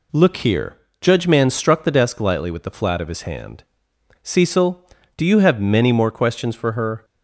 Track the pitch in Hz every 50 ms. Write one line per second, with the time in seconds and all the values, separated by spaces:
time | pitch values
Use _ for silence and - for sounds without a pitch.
0 | _ _ - 147 175 185 - - - 123 95 73 52 50 - _ _ _ _ _
1 | - 175 190 180 175 175 165 143 135 131 - - - - 156 - - 170 143 139
2 | 120 120 - - 110 98 90 71 78 87 82 85 _ - - - 110 95 87 85
3 | 85 76 85 - - 90 78 62 53 52 57 - _ _ _ _ _ _ _ _
4 | _ _ _ _ _ - - 185 180 170 - 185 180 180 180 180 _ _ _ _
5 | _ _ _ - 151 180 208 214 190 185 131 107 101 101 104 110 120 123 120 113
6 | 113 110 - - 123 117 117 - - 120 113 - - 117 110 120 113 110 110 110
7 | _ _ _ _